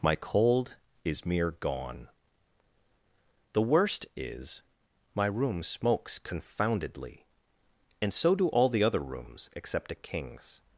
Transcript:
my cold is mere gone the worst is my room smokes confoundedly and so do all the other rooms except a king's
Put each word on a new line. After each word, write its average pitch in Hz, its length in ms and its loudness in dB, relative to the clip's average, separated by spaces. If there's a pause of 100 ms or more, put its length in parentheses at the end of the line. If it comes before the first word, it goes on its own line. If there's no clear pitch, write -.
my 80 140 4
cold 120 600 2 (300)
is 76 200 -2
mere 87 360 0
gone 64 480 -6 (1400)
the 110 100 4
worst 160 520 2
is 62 480 -10 (520)
my 101 120 2
room 104 380 -2
smokes - 540 -2
confoundedly 82 1040 -4 (760)
and 104 120 0
so 180 240 4
do 180 120 2
all 123 200 4
the 110 160 4
other 101 160 2
rooms 62 540 -10
except - 360 -4
a - 60 -6
king's - 640 -10 (160)